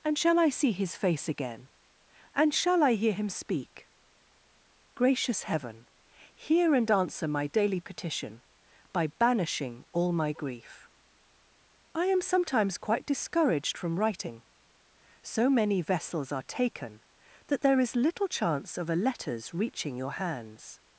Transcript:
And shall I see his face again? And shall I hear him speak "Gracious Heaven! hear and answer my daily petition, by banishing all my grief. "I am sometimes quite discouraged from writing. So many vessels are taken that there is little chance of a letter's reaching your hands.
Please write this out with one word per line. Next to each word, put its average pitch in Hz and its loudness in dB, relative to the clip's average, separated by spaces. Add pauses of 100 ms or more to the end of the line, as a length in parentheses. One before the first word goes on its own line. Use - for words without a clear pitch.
And 302 0
shall 330 4
I 330 6
see 262 2
his 185 -2
face 175 0
again? 123 -6 (680)
And 302 4
shall 359 2
I 269 4
hear 214 2
him 208 -2
speak - -6 (1040)
"Gracious 254 2
Heaven! 123 -6 (440)
hear 330 2
and 233 4
answer 185 0
my 147 -2
daily 202 0
petition, 123 -8 (540)
by 165 0
banishing 160 0
all 175 2
my 156 0
grief. - -8 (1040)
"I 339 0
am 381 4
sometimes 247 2
quite 226 0
discouraged 269 0
from 170 -2
writing. 127 -4 (800)
So 240 0
many 208 4
vessels 156 -2
are 135 -6
taken 120 -4 (440)
that 285 0
there 269 4
is 247 0
little 311 0
chance 160 -2
of 165 -4
a 165 0
letter's 170 -4
reaching 165 -4
your 131 -4
hands. 123 -8 (200)